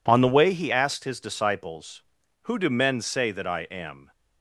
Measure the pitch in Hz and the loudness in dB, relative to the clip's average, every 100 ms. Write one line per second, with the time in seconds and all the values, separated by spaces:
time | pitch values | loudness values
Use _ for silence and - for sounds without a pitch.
0 | - 120 127 139 175 175 147 123 139 - | 6 6 6 6 4 2 -2 0 0 -2
1 | 135 120 104 - 104 101 85 80 - - | -8 -10 -10 -2 -2 -2 -8 -14 -16 -20
2 | _ _ _ _ - 233 175 120 135 127 | _ _ _ _ -8 -2 0 2 0 0
3 | - 135 120 98 90 85 82 92 80 69 | -4 -2 -2 -2 -6 -6 -6 -10 -12 -14
4 | 71 _ _ _ | -20 _ _ _